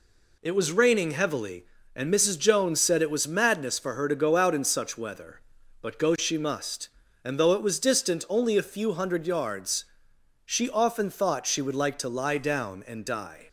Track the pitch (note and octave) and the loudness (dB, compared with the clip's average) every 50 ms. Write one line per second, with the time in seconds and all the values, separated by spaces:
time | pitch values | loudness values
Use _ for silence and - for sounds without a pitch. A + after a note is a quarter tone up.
0 | _ _ _ _ _ _ _ _ - D#3+ F#3 G3+ F3+ D3 E3+ G3+ A#3+ B3 A#3 G#3 | _ _ _ _ _ _ _ _ -6 0 2 2 2 2 4 6 6 6 6 4
1 | F3 D#3+ C#3+ C#3+ G3 F#3 D3+ B2+ G#2+ G2 F2+ F2 - - - - - - - - | 2 0 0 0 0 0 0 -2 -4 -6 -8 -12 -16 -20 -20 -20 -20 -16 -8 -6
2 | C3+ D#3 G3 G3+ G3+ G3+ F#3+ D3 - G#3 G#3+ G3+ F#3+ F3 D#3+ C#3 - - F3 D#3 | 0 0 2 2 2 2 0 4 4 6 6 6 2 2 2 0 2 2 4 2
3 | D#3+ D3 D3+ C#3+ - C#3+ E3 G3 A#3 A#3 G#3+ E3 C3+ B2 - - - C#3 A2+ B2+ | 2 0 0 -2 -2 -2 0 2 2 2 2 0 -2 -6 -6 -6 -6 -6 -4 -4
4 | C#3+ C#3+ D3+ C3 D#3 D3+ D#3+ F3 F#3 F3+ D#3+ C#3+ C3 - - - A2+ - - A#2+ | -2 -2 0 0 2 2 4 4 4 2 2 0 -2 -2 -2 -2 -4 -6 -8 -10
5 | A2+ G#2+ G2 F2 E2 E2 - - - - - - - - - - - A2 - - | -10 -10 -10 -12 -16 -20 -20 -20 -20 -20 -20 -20 -20 -20 -20 -10 -10 -10 -4 0
6 | D#3 D#3 E3+ E3 - - E3 D#3 D3+ D3+ C3 G2 - - - - - - _ - | 2 2 2 2 0 -2 -2 -2 -2 -4 -4 -4 -6 -10 -10 -10 -12 -16 _ -20
7 | _ _ _ _ _ B2 C3+ C#3 D#3+ E3+ F#3 G#3 G#3+ G#3 E3+ D#3 - C4 B3+ C4 | _ _ _ _ _ -6 0 2 4 4 4 4 2 -2 -2 2 2 2 2 2
8 | - F#3+ F3 E3 - - F#3+ A3+ B3 A3+ G#3+ G3 - - - G3 G#3+ A3 F3+ D#3+ | 2 0 -2 -2 -4 -2 -2 0 2 2 2 2 0 -2 -6 -4 -2 -2 -2 -2
9 | F#3+ F#3 F3 E3+ D#3 F3 F3 E3 C3+ A2 G2+ G2 F#2 - - - - - - _ | -2 -2 -2 -2 -2 -2 -2 -2 -2 -2 -4 -6 -4 -4 -4 -4 -6 -10 -20 _
10 | _ - _ _ _ _ _ _ _ - - - A#3+ B3+ - G#3+ A#3 A#3 A3+ - | _ -20 _ _ _ _ _ _ _ -6 -2 -2 -2 0 2 2 2 2 2 -2
11 | G#3 F#3 - - G3+ F3+ D3 B2+ - - - D3+ C#3 C3+ C3 C3+ C#3+ C#3+ C#3 - | -4 -4 -2 0 0 0 0 0 -2 -2 -2 -2 -2 -2 0 0 0 -2 -2 -4
12 | - B2+ A#2 B2+ C3 C#3+ D3 D3 C3+ D3 D3 C#3 A#2 G2+ F#2+ F#2+ G#2+ A#2+ A#2 A2+ | -8 -6 -4 -2 -2 -2 -2 -2 0 -2 -2 -2 -2 -6 -8 -12 -14 -12 -12 -10
13 | G2+ - A#2+ G#2+ G2 E2+ D#2+ - - - | -6 -6 -6 -6 -6 -10 -16 -20 -20 -20